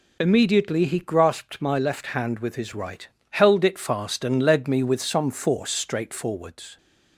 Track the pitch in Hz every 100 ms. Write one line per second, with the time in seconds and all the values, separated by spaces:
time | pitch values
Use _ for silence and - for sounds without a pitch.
0 | _ _ 165 226 220 208 202 160 170 175
1 | - 160 160 - - - 143 139 139 139
2 | - 135 120 110 117 127 110 104 92 -
3 | - _ _ - 202 202 180 - - 107
4 | 104 - 123 131 139 156 131 131 127 127
5 | - 165 147 - - 117 95 - - 113
6 | 113 - 120 98 87 - - - _ _
7 | _